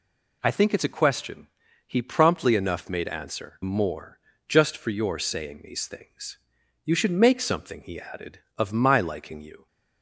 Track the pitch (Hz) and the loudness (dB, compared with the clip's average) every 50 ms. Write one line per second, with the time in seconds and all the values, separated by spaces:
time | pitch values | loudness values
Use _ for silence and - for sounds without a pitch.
0 | _ _ _ _ _ _ _ _ - 117 - - 208 208 - 185 - 135 - - | _ _ _ _ _ _ _ _ -2 -2 2 4 2 2 2 -2 -2 -4 0 2
1 | 160 143 131 - - - 87 - - _ _ _ _ _ _ _ _ _ - 123 | 2 2 2 0 -10 -12 -14 -16 -18 _ _ _ _ _ _ _ _ _ -4 -4
2 | 117 - - - 156 165 175 - - 127 113 101 95 95 90 85 - - 90 87 | -4 -2 4 6 6 6 6 4 2 2 2 4 2 0 -2 -2 -4 -4 -4 -4
3 | 85 85 82 78 78 78 - - 78 73 _ _ 95 95 98 107 104 92 80 82 | -4 -4 -6 -8 -8 -10 -10 -12 -12 -14 _ _ -6 -4 0 0 0 0 -2 -6
4 | 80 - - _ _ _ _ _ _ - - 156 151 - - - - 117 101 101 | -10 -18 -20 _ _ _ _ _ _ 2 4 4 4 4 -4 -8 -6 -6 -2 -2
5 | 110 98 82 78 - - - 85 78 71 73 76 82 80 76 - - - - - | -2 -2 -2 -4 -6 -6 -6 -6 -8 -8 -12 -16 -16 -12 -10 -10 -10 -10 -12 -16
6 | - _ _ _ - - - _ _ _ _ _ _ _ _ _ _ 151 165 - | -16 _ _ _ -16 -16 -16 _ _ _ _ _ _ _ _ _ _ -2 0 2
7 | - 202 175 185 220 247 254 254 - - 98 78 - - 80 76 - - 85 80 | 2 0 4 6 6 6 6 2 -2 -4 -4 -4 -4 -12 -14 -14 -12 -12 -12 -12
8 | - - - - - - - - _ _ _ - 110 95 104 113 123 131 139 120 | -12 -12 -14 -12 -14 -14 -16 -18 _ _ _ -4 -4 -2 0 2 4 4 4 4
9 | 92 82 76 76 - - 78 76 76 78 78 - _ _ _ _ _ _ _ _ | 2 0 -4 -8 -10 -12 -14 -14 -14 -16 -18 -20 _ _ _ _ _ _ _ _